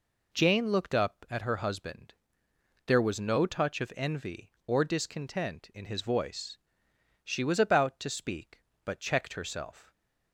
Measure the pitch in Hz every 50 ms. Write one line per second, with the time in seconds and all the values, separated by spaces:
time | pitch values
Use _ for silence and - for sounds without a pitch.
0 | _ _ _ _ _ _ _ - 156 170 196 226 240 220 202 196 - - - 117
1 | 104 98 _ _ - _ 117 117 107 117 117 98 117 104 101 95 - 82 - -
2 | - - _ _ _ _ _ _ _ _ _ _ _ _ _ _ _ - 127 123
3 | 113 110 101 107 104 104 110 131 170 185 - - 151 147 - - 123 - - -
4 | 139 147 156 143 - 98 87 90 - _ _ _ _ - 120 135 151 151 165 156
5 | - - - 160 143 131 - 185 170 113 82 - - - _ 104 98 101 110 98
6 | 101 110 123 117 78 67 - - - - - _ _ _ _ _ _ _ _ _
7 | _ _ _ _ _ - - - 127 143 175 202 214 208 175 151 135 135 _ _
8 | - 143 - - _ - 92 78 - _ - _ _ _ _ _ _ - 95 _
9 | - - - 135 - - - - 85 - - 85 67 - - - - _ _ _
10 | _ _ _ _ _ _